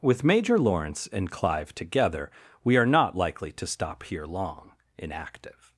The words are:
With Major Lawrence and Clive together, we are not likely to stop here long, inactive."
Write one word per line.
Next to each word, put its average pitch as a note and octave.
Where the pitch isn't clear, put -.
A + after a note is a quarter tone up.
With B2
Major A3
Lawrence F2
and F#2+
Clive D#2
together, E2
we A#2+
are A#2+
not C#3
likely E2
to -
stop -
here D#2
long, E2
inactive." -